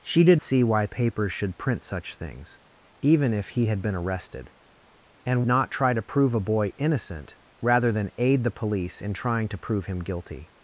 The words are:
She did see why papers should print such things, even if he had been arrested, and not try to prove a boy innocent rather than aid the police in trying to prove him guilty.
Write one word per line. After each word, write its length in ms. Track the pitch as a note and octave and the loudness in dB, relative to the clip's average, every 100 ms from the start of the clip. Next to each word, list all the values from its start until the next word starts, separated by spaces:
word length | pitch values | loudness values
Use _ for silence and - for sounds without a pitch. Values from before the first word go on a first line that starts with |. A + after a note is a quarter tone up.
She 220 | - E3 | 2 6
did 160 | F3 E3 | 8 6
see 220 | - C3 | 4 4
why 240 | A#2 G#2+ G#2 | 4 4 0
papers 440 | - A#2 - G2+ | 0 0 0 -4
should 260 | - G2+ - | -2 -4 -2
print 260 | - A#2 | -2 -2
such 320 | - F#2 - | -4 -8 -8
things, 440 | - E2 B1 D2+ - _ _ _ _ | -12 -12 -12 -16 -20 _ _ _ _
even 320 | C#3 D#3 C3+ | 2 4 4
if 160 | G#2+ G2 | 0 -2
he 180 | B2 A2+ | 0 0
had 140 | G2+ | 0
been 140 | G#2 | -2
arrested, 560 | F#2 F2 F#2 - - B1+ _ _ _ _ _ _ _ | -2 -2 -4 -6 -14 -16 _ _ _ _ _ _ _
and 200 | - B2+ A#2+ | -2 0 2
not 240 | B2+ B2+ | 2 0
try 240 | - C3 | 0 0
to 80 | A#2 | 0
prove 320 | - C#3 C#3 | -2 2 2
a 60 | A#2 | 2
boy 320 | G2 A2 G#2 - | 0 0 0 -2
innocent 580 | D3 D3 - D#2+ D2 - _ _ | -2 0 -4 -10 -12 -20 _ _
rather 300 | A#2 B2 A#2+ | 2 4 2
than 200 | G#2+ G2 - | 0 -2 0
aid 260 | B2+ C3+ | 2 2
the 60 | A#2 | 0
police 520 | - G#2+ G#2 F2 - | -2 -2 -2 -4 -6
in 100 | G2+ | -8
trying 360 | G2 B2 A2+ A2 | -4 -2 -2 -2
to 80 | A2 | -6
prove 280 | - G#2+ F#2 | -4 -4 -2
him 140 | F#2 | -6
guilty. 520 | F2 F2 - D2 D2+ _ | -4 -6 -8 -14 -14 _